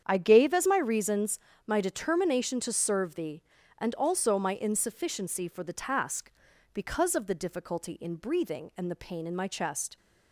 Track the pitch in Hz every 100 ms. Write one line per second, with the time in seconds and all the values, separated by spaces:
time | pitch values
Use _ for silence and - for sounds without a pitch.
0 | - 190 175 220 277 359 359 392 240 220
1 | 208 208 208 - _ _ - 214 190 -
2 | - 339 370 254 240 247 240 220 - 196
3 | 185 160 160 151 _ _ _ _ 226 -
4 | 285 359 233 196 190 196 214 214 - -
5 | 339 - 185 - 175 - 156 - - 269
6 | 127 - - _ _ _ _ - - -
7 | 349 330 196 175 180 170 - 170 - -
8 | 170 165 233 349 285 147 170 - 175 175
9 | - 170 165 180 190 - 165 147 - -
10 | _ _ _